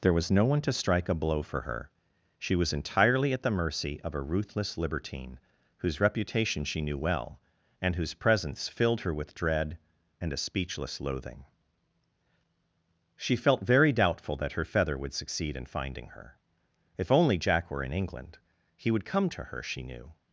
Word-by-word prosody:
There 95 - +5
was 85 +2 +1
no 100 +2 +6
one 145 +3 +3
to 140 - 0
strike 90 -7 +1
a 90 - +3
blow 80 -1 -1
for - - -5
her; - - -7 0.5
she 95 - 0
was 85 -3 +2
entirely 110 - +4
at 130 - -3
the - - +2
mercy 80 -6 -2
of 80 -2 -7
a 70 - -2
ruthless 100 +7 -3
libertine, 65 -5 -6 0.4
whose 90 +1 -3
reputation 105 -4 +1
she 75 +2 -2
knew 75 -1 -3
well, - - -2 0.4
and 90 -2 0
whose 85 -2 -3
presence 100 - +2
filled 115 -1 +2
her 85 - -2
with 75 +1 -7
dread 80 0 -1 0.4
and 85 -4 -3
a - - -5
speechless 90 +5 -3
loathing. 65 -1 -7 1.7
She 125 - +1
felt 130 +2 +3
very 135 +5 +8
doubtful 110 -10 +2
that - - -4
her - - -1
feather 70 - +1
would 70 0 -7
succeed 75 -3 -4
in 60 - -8
finding 65 -2 -7
her. - - -19 0.6
If - - -4
only - - +7
Jack 85 +1 +2
were 70 -1 -4
in 65 - -6
England! 85 -8 -6 0.4
He 115 - 0
would 110 -3 0
come 195 -1 +1
to - - -8
her, - - -9
she 65 - -5
knew. 65 +4 -14
85 Hz, 180 wpm, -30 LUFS, 75-105 Hz, 1.7 s, very